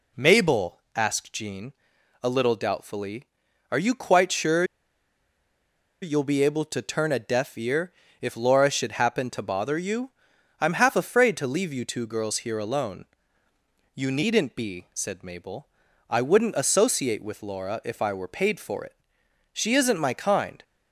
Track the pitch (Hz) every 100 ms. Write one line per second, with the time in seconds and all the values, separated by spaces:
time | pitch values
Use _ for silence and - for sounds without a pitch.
0 | _ - 143 226 170 117 90 _ _ -
1 | 107 - - - 107 98 117 _ _ _
2 | _ _ 127 131 120 110 110 95 - 104
3 | 101 113 _ _ _ _ _ 127 208 254
4 | - 180 185 - 156 165 180 _ _ _
5 | _ _ _ _ _ _ _ _ _ _
6 | 180 147 135 143 143 151 151 131 - -
7 | 156 127 107 123 147 - 113 147 180 _
8 | _ _ 123 117 123 135 139 - 113 -
9 | 120 - 127 - 107 95 113 156 185 226
10 | 262 _ _ _ _ _ 156 170 254 202
11 | - 240 247 165 135 151 185 131 117 127
12 | 110 113 110 - 117 110 104 139 117 90
13 | - _ _ _ _ _ _ _ _ -
14 | 135 135 214 220 135 - 110 90 - -
15 | - 92 92 87 95 107 - _ _ _
16 | _ 117 131 208 226 - 131 - 240 -
17 | 131 101 104 101 101 95 95 107 - -
18 | 107 98 92 - 202 202 - 101 - _
19 | _ _ _ _ _ - 208 262 254 185
20 | 139 117 196 190 95 - - _ _